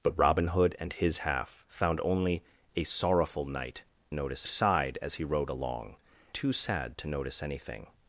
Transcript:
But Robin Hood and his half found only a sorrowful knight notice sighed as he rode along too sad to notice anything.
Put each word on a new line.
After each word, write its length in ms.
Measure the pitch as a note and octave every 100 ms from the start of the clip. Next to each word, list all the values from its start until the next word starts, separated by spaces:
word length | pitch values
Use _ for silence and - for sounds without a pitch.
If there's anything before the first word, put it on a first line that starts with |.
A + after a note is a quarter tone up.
But 140 | - D#2+
Robin 300 | D2 D#2+ E2+
Hood 280 | F2+ F2 -
and 140 | E2+
his 260 | - E2+ D#2+
half 440 | D#2+ C2+ - - _
found 320 | - E2+ D#2+
only 400 | E2+ F#2 F2+ E2+ - _ _
a 80 | -
sorrowful 640 | E2 - F2+ F2+ D#2+ D2+
knight 380 | C#2 C2+ B1+ - - _ _
notice 340 | D2 C2+ B1+
sighed 540 | - - G#2 F2 C2+ -
as 140 | D2 -
he 80 |
rode 260 | D2+ D2 C2+
along 480 | C2 B1+ A#1+ G#1+ - _ - -
too 200 | - C#3
sad 440 | B2 - F#2 B1 -
to 100 | D2+
notice 340 | C#2+ C2 -
anything. 440 | D2 C#2 - A1 - _